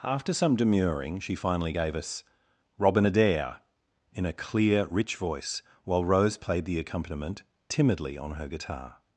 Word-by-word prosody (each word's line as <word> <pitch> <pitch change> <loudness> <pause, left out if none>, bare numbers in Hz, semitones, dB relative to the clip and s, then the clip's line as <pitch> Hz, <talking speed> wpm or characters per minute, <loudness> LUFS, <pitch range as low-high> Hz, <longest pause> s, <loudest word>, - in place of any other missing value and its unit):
After 135 +7 -1
some 170 -6 +4
demurring, 95 - +2
she 95 -1 -4
finally 85 -3 -1
gave 80 -2 -2
us" 80 - -6 0.5
Robin 100 +1 +5
Adair" 100 -5 +3 0.5
in 90 - -3
a 80 - -3
clear, 105 +1 +2
rich 110 +4 0
voice, - - -4 0.2
while 90 -1 +1
Rose 100 +3 +4
played 85 -4 -2
the 85 -3 -2
accompaniment 80 +2 -6 0.3
timidly 85 - +1
on 75 +1 -8
her 75 -1 -8
guitar. - - -9
95 Hz, 150 wpm, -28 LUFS, 80-105 Hz, 0.5 s, Robin